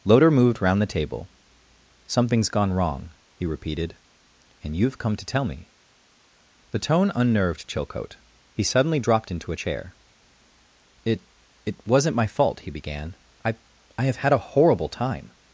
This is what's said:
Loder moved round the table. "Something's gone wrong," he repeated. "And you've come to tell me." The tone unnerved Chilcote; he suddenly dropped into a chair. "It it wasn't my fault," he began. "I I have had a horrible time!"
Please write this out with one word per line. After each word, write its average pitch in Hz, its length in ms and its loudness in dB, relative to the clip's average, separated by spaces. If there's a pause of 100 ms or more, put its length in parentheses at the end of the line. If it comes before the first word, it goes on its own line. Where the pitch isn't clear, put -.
Loder 135 280 6
moved 123 300 4
round 95 200 4
the 104 60 2
table. 78 420 -4 (760)
"Something's 120 420 2
gone 101 240 0
wrong," 82 380 -2 (240)
he 90 120 -6
repeated. 78 500 -4 (680)
"And 76 140 -6
you've 120 220 0
come 107 180 -2
to - 80 -14
tell 139 200 -4
me." 78 260 -10 (1000)
The 104 80 -6
tone 180 360 0
unnerved 107 520 0
Chilcote; - 500 -8 (380)
he - 80 -2
suddenly 139 380 2
dropped 110 300 0
into 85 220 -6
a 80 40 -4
chair. 78 400 -8 (1080)
"It 110 180 -2 (420)
it 107 120 -6 (100)
wasn't 135 300 2
my 113 100 2
fault," - 340 -2
he 80 100 -12
began. 73 460 -10 (280)
"I 113 100 -2 (420)
I 127 80 -2
have 135 120 0
had 139 160 2
a 143 40 4
horrible 131 520 2
time!" 120 420 -6 (240)